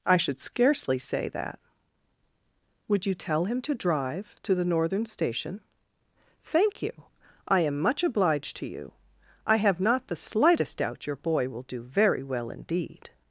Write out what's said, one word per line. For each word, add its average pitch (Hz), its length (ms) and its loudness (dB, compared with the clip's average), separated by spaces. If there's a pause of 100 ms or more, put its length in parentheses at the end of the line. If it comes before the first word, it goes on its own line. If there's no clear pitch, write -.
I 180 120 6
should 143 220 -2
scarcely 240 580 0
say - 320 -4
that - 300 -8 (1300)
Would 202 180 2
you 196 80 0
tell 170 320 -2
him 240 160 -2
to 285 140 -2
drive 156 680 -2
to 190 120 2
the 180 100 0
Northern 175 400 2
Station? 156 560 -4 (800)
Thank 392 380 0
you. 143 100 -2 (560)
I 185 140 4
am 143 180 2
much 196 240 0
obliged 185 540 0
to - 80 -6
you. 73 280 -10 (520)
I 220 120 4
have 196 220 2
not 226 280 0
the - 80 -4
slightest 254 640 2
doubt - 280 -4
your 143 80 -4
boy 139 340 0
will 127 140 -8
do 120 200 -8
very 139 400 2
well 123 260 -4
indeed. - 600 -6 (200)